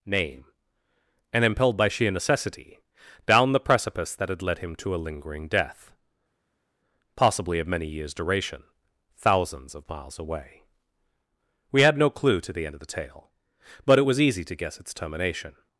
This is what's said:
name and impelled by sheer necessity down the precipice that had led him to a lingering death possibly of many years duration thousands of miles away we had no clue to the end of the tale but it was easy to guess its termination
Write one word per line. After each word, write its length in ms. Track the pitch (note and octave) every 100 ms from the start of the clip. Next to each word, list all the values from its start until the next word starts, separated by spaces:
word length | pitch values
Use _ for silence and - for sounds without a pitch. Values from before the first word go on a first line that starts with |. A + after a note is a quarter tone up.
name 400 | - G2 D#2 C2 C2+ _ _ _ _ _ _ _ _
and 140 | A#2
impelled 320 | A2+ G#2+ B2+ G#2
by 100 | G#2
sheer 240 | - A2
necessity 680 | F#2+ - D3 G#2 - - - _ _ - -
down 280 | - A2 C3
the 60 | C3+
precipice 560 | - B2+ - - E2
that 160 | - F#2+
had 120 | F2+
led 180 | F#2 E2+
him 160 | F2
to 200 | D#2+ G2
a 60 | F2
lingering 460 | D#2+ D2+ D2+ D2+ D#2
death 460 | G2+ D2 - - _ _ _ _ _ _ _ _ _ _ _ _ -
possibly 440 | A#2+ - F2 E2+
of 80 | D#2+
many 180 | F2 D#2
years 280 | D#2 D2+
duration 500 | - E2+ G2 - C#2 _ _ _ _ _ _
thousands 560 | A2 F#2+ F2 C#2 C2+
of 140 | D2+ -
miles 300 | D#2 C#2 D#2
away 440 | D#2 D#2 C#2+ _ _ _ _ _ _ _ _ _ _ _ _
we 100 | C#3
had 160 | C#3+ C#3+
no 120 | D3
clue 300 | - C#3 F#2+
to 100 | -
the 140 | F2 D#2
end 100 |
of 60 | D2+
the 60 | -
tale 440 | - C#2+ - _ _ _ _ - - -
but 120 | C3+
it 80 |
was 140 | C3+ C3
easy 240 | D3 G2+
to 140 | E2+ E2+
guess 200 | E2 -
its 160 | -
termination 600 | - E2 D#2 F2+ E2 D#2+ _ _